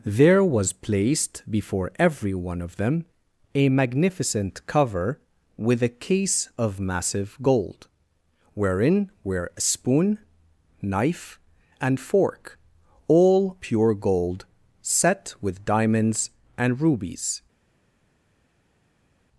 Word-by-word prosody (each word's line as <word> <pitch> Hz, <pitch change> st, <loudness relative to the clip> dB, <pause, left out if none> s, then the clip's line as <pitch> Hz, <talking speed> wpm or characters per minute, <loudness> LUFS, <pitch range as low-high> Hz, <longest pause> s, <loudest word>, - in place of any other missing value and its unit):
There 145 Hz, -, +6 dB
was 105 Hz, -, +2 dB
placed 105 Hz, +10 st, -1 dB
before 100 Hz, -3 st, -3 dB
every 135 Hz, -, +1 dB
one 90 Hz, -1 st, -6 dB
of 85 Hz, +1 st, -11 dB
them 150 Hz, +11 st, -1 dB, 0.5 s
a 140 Hz, -1 st, +4 dB
magnificent 130 Hz, -, 0 dB
cover 120 Hz, -, 0 dB, 0.4 s
with 120 Hz, +3 st, +1 dB
a 120 Hz, -, +3 dB
case 190 Hz, +10 st, 0 dB
of 110 Hz, -5 st, -3 dB
massive 100 Hz, +3 st, -3 dB
gold, 130 Hz, -1 st, 0 dB, 0.7 s
wherein 115 Hz, -, +1 dB
were 95 Hz, -3 st, -4 dB
a -, -, -8 dB
spoon, 170 Hz, +12 st, +2 dB, 0.6 s
knife, 115 Hz, -, -3 dB, 0.4 s
and 130 Hz, 0 st, 0 dB
fork, 195 Hz, +2 st, -1 dB, 0.5 s
all 185 Hz, +4 st, +5 dB
pure 110 Hz, -1 st, +2 dB
gold 95 Hz, -2 st, -2 dB, 0.4 s
set -, -, +2 dB
with 100 Hz, 0 st, -6 dB
diamonds 110 Hz, +1 st, +1 dB, 0.3 s
and 125 Hz, +3 st, 0 dB
rubies. 125 Hz, -, -1 dB
115 Hz, 100 wpm, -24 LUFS, 100-150 Hz, 0.7 s, There